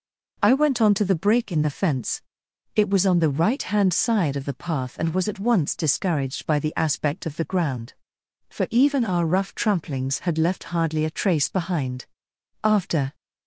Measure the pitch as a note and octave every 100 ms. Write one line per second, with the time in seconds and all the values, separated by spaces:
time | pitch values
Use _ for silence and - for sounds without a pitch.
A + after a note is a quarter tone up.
0 | _ _ _ _ G#3 C4+ D4+ B3+ G#3+ G3+
1 | F#3+ F3+ G3+ A#3+ - D#3 D3+ - F3 C3
2 | - - _ _ _ _ _ - G3+ G3
3 | F#3+ F3 D#3 C#3 F3+ C#4 - G#3 G3 -
4 | - A3 D#3 C#3 C#3 - E3+ D3 B2+ -
5 | E3 E3+ F3+ - A3 A3 C#3+ - D#3 -
6 | F#3+ D3+ C3+ - - D3 D3+ - D#3 -
7 | D3+ D3+ D#3 D3 D#3 F#3 D#3 B2+ A#2 _
8 | _ _ _ _ _ - F#3 A#3 C#4 C#4
9 | A3 F3 E3 F#3 F#3+ - G#3+ F#3+ - C3
10 | C3 - - D#3+ D#3+ F#3+ - E3+ E3 D#3
11 | D#3 - G3+ D#3+ - F#3 E3+ E3+ C3 B2+
12 | - _ _ _ _ _ G#3+ G#3+ - D#3
13 | C#3 _ _ _